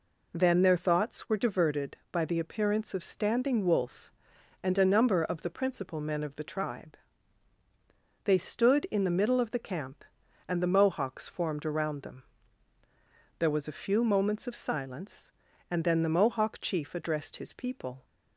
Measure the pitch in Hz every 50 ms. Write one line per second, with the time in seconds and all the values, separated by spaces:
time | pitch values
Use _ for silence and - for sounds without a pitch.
0 | _ _ _ _ _ _ - 170 180 175 175 175 185 185 185 175 - 185 170 175
1 | 214 - - - - _ 220 202 247 220 - 190 170 156 143 147 139 135 - _
2 | _ _ - 170 160 147 170 165 165 _ - - 214 208 208 220 214 - - 180
3 | - - - _ 214 208 226 254 247 277 254 220 196 180 170 139 120 120 - -
4 | - - _ _ _ _ _ - _ _ _ _ - 190 185 196 190 190 196 214
5 | 247 240 208 170 160 - 180 156 - 170 _ - 262 262 - - 170 - - 156
6 | 151 156 151 151 151 147 135 - 151 - - 196 190 143 123 - - 156 - _
7 | _ _ _ _ _ _ _ _ _ _ _ _ _ _ _ _ _ _ _ _
8 | _ _ _ _ _ - 190 180 - - - - 233 247 277 294 277 - 214 202
9 | 196 185 175 180 202 233 254 254 240 214 - 233 - - 190 165 135 131 - _
10 | - _ _ _ _ _ _ _ _ - 180 175 180 180 180 196 202 196 - -
11 | 143 131 _ - - - - - 175 160 151 147 - 156 147 156 151 156 147 143
12 | - 127 127 131 _ _ _ _ _ _ _ _ _ _ _ _ _ _ _ _
13 | _ _ _ _ _ _ _ _ 170 156 147 151 - 156 147 - - - 196 220
14 | 240 226 208 196 196 202 214 214 - 247 226 - - - 233 143 135 135 127 139
15 | 190 - - - - - _ _ _ _ _ _ _ _ 175 170 160 175 165 165
16 | 165 160 160 170 202 233 - - 214 220 - - - - - 170 143 - - 170
17 | - - 156 151 - - - - 139 - - - - 247 254 _ - 127 127 131
18 | _ _ _ _ _ _ _